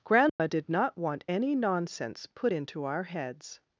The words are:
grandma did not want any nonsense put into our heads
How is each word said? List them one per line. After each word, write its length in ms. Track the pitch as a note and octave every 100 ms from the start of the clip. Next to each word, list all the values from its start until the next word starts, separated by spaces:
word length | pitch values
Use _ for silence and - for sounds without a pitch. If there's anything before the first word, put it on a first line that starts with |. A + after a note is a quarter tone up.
grandma 440 | - A3 D4 - D#3+
did 240 | D#3+ D3+
not 280 | E3 C4 -
want 260 | E3 C#3+ -
any 280 | F3+ C4 C#4
nonsense 720 | A3 F3+ F3 - A#2 - -
put 200 | - B3
into 320 | E3 C#3+ D#3+
our 200 | C#3 D3+
heads 560 | F3+ E3+ B2+ C3 - - _